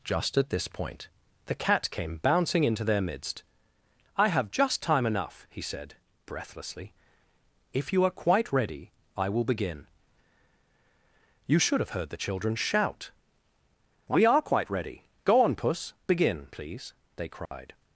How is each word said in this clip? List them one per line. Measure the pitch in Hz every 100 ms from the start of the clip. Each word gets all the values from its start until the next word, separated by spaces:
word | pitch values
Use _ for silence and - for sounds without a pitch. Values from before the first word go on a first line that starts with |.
Just | - 90 - -
at | 135
this | 92 -
point | - 73 - - _ _ _
the | -
cat | - - 202 -
came | - 82 80
bouncing | 131 170 170 170
into | 139 104
their | 107 104
midst. | 92 67 - - _ _ _ _ _ _ _ -
"I | 208
have | 165 107
just | - 269 -
time | - 143
enough," | 120 104 82 - -
he | -
said, | - 76 76 - _ _
breathlessly; | - 76 - 78 - - 95 _ _ _ _ _ _ _ _
"if | 135 143
you | 185
are | 180 -
quite | - 202 233
ready, | 135 95 73 87 _ _
I | - 98
will | 110
begin." | 117 117 95 76 - _ _ _ _ _ _ _ _ _ _ _ _ _ _ _
You | - 160
should | - 269
have | 143
heard | 95 78
the | 85
children | - 95 107
shout! | 110 - 214 170 - - _ _ _ _ _ _ _ _ _ -
"We | 131
are | 226 285
quite | - 117 90
ready! | 98 78 - _ _
Go | - 240
on, | 214
Puss! | 110 120 170 - _ -
Begin, | 175 147 82 69
please," | - 76 110 - _ _ -
they | 82
cried. | - 82 65 - - _